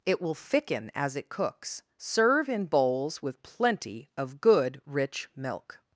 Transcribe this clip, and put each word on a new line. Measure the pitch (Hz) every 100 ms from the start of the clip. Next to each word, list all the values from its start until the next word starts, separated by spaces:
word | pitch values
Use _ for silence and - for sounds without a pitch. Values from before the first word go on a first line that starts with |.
It | - 185
will | 165
thicken | 156 - 285 - 127 107
as | - 143
it | 135 -
cooks. | - 165 - - - _ _
Serve | - - 226 285 294
in | 220
bowls | 180 147 131 127 143 -
with | 139 -
plenty | - - 240 196 104 110 139 -
of | 135 139
good | 226 196 131 135
rich | - 139 135 - -
milk. | 139 131 101 - - _